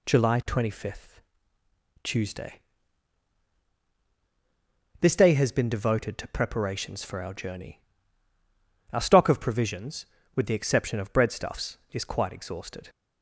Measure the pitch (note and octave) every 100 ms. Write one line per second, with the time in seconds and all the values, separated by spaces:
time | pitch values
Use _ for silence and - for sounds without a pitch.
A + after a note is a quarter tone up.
0 | - C3 A2+ A#2+ - C3 A2+ - G2+ -
1 | - - _ _ _ _ _ _ _ _
2 | - A#2+ G#2 - - - _ _ _ _
3 | _ _ _ _ _ _ _ _ _ _
4 | _ _ _ _ _ _ _ _ _ -
5 | E3+ - F#3 C#3 C3 - A#2+ A2 A2+ A2
6 | - G#2+ - - A#2 A#2 G2 G2 - G2
7 | - F#2+ F#2 F#2+ F#2 F#2 F#2+ - _ _
8 | _ _ _ _ _ _ _ _ _ A#2
9 | - F#3+ - C#3+ - A2+ A2 F#2 A#2 -
10 | - _ _ - A2 A2 - B2 - G#2+
11 | F#2+ - A#2+ - - - - - _ A#2+
12 | - - F#2 - - F2 - - - _
13 | _ _